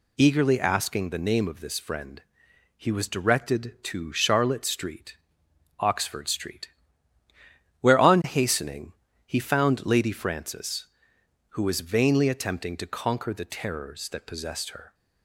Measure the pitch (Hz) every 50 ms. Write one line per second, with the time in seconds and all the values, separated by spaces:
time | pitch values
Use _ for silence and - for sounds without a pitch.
0 | _ _ _ - 135 147 139 151 143 131 131 123 - 92 95 98 - - - 104
1 | 95 85 82 82 85 101 110 117 107 87 76 71 80 71 - - - - 82 73
2 | 71 67 69 69 _ _ _ _ _ _ _ _ _ _ _ _ - 120 107 101
3 | 98 - - 98 87 110 117 131 - - 127 117 117 117 - _ - - - 92
4 | 82 78 71 - - - 107 110 120 123 135 117 - - - - - 87 76 -
5 | _ - - _ _ _ _ _ _ _ _ _ _ _ _ - 104 104 98 -
6 | - - - 73 73 - - - - - - - - _ _ _ _ _ _ _
7 | _ _ _ _ _ _ _ _ - - _ _ _ _ _ _ - 123 131 127
8 | 120 165 185 185 165 - - 147 127 123 - - 82 73 69 71 - 87 _ _
9 | _ _ _ _ _ _ - 123 - - 143 139 143 143 131 - - 101 117 120
10 | 110 113 98 - - 92 82 78 73 - - - - - - - - _ _ _
11 | _ _ _ _ _ _ _ _ _ _ - 110 104 95 90 - 82 82 101 113
12 | 127 139 139 139 143 135 131 - - 101 92 87 - 90 87 85 95 - - -
13 | - 117 117 120 - 120 104 - 90 _ - - - 107 82 76 69 69 73 -
14 | - - - 82 _ - 85 80 78 80 78 - - - - - - - _ _
15 | _ _ _ _